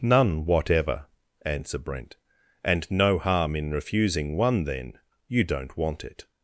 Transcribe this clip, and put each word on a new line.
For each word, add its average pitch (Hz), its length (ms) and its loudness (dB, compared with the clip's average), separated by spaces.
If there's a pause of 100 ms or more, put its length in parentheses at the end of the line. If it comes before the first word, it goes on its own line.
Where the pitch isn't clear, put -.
"None 117 440 4
whatever," 80 600 2 (380)
answer 71 340 -4
Brent, 67 380 -10 (480)
"And 87 280 0
no 95 280 2
harm 87 380 0
in 76 160 -4
refusing 78 640 -2
one 113 260 0
then 64 300 -8 (340)
you 120 160 0
don't 69 320 -6
want 78 280 -4
it." - 220 -16 (180)